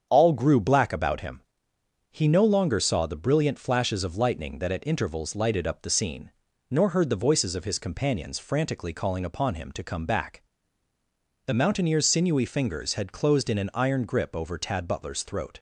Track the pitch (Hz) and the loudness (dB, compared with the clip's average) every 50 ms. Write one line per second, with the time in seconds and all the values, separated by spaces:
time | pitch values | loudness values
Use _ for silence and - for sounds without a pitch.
0 | _ _ 123 135 165 175 156 107 120 151 147 120 95 135 135 139 120 - - 80 | _ _ 6 8 8 8 6 4 4 6 6 6 6 4 4 4 4 2 0 -2
1 | 80 73 76 - - 71 62 - _ _ _ _ _ _ _ _ _ _ _ _ | 0 -2 -2 -2 -6 -12 -12 -14 _ _ _ _ _ _ _ _ _ _ _ _
2 | _ _ _ - 156 151 156 185 220 220 202 196 190 160 117 92 - - - 87 | _ _ _ 0 2 4 4 6 4 4 4 2 2 2 0 0 0 0 0 0
3 | 80 78 82 76 85 123 143 156 151 147 - - - - 127 123 123 - 113 95 | 0 -2 -4 -4 0 2 2 4 4 0 -2 -2 -2 0 0 0 0 0 -2 -2
4 | 95 90 82 101 120 123 - 73 78 69 69 71 87 90 95 87 - 143 165 - | -4 -4 -2 0 0 0 0 -4 -6 -10 -6 -6 -4 -4 -4 -4 -2 -4 -2 -2
5 | 110 80 76 80 78 - - 101 110 117 107 90 78 80 78 _ - - - - | -2 -4 -4 -6 -6 -6 -4 -2 -2 0 0 0 -2 -2 -6 _ -6 -4 -2 -2
6 | 110 - - 65 - - _ _ _ _ _ _ _ _ 123 147 202 202 156 185 | -2 -4 -6 -10 -14 -18 _ _ _ _ _ _ _ _ 2 2 2 2 2 0
7 | 175 131 117 92 107 135 156 151 - 92 85 92 - 104 90 - - 92 85 - | 2 2 0 0 2 2 2 2 0 -2 -4 -4 -4 -4 -6 -4 -6 -8 -6 -2
8 | 135 139 123 85 - 67 67 - - - 139 147 160 - 104 - - 87 85 - | -2 -2 -2 -2 -6 -8 -12 -12 -8 -4 -2 -2 -2 -2 -6 -6 -6 -8 -6 -4
9 | - 98 92 92 90 87 - - 139 131 85 80 73 65 - - 87 - 95 85 | -4 -2 -2 -2 -4 -6 -4 -2 -4 -2 -2 -6 -10 -10 -10 -10 -8 -6 -6 -4
10 | 80 82 113 95 - - - - _ _ _ _ _ _ _ _ _ _ _ _ | -2 0 -2 -2 -2 -6 -14 -20 _ _ _ _ _ _ _ _ _ _ _ _
11 | _ _ _ _ _ _ _ _ _ - 123 113 143 196 214 - 180 160 156 156 | _ _ _ _ _ _ _ _ _ -2 0 2 2 2 2 2 0 2 2 2
12 | 147 - - 165 175 185 156 135 120 - - 147 135 107 82 71 71 - - - | 2 2 2 2 2 2 2 2 0 0 0 -2 -2 0 -2 -4 -6 -4 -4 -4
13 | 104 95 - - - 147 147 143 - - 110 101 98 101 - 117 127 135 135 135 | -4 -6 -4 0 2 4 4 4 2 0 -2 -2 -2 -2 -2 -2 0 0 0 0
14 | 117 - - 117 85 - - 85 82 80 87 80 - - 104 92 87 87 101 - | -2 0 0 -2 -2 -2 -4 -6 -4 -4 -6 -6 -4 -4 -4 -4 -2 -4 -4 -4
15 | - 71 69 - - - 101 95 67 - - - | -4 -8 -8 -8 -8 -6 -6 -6 -6 -6 -10 -18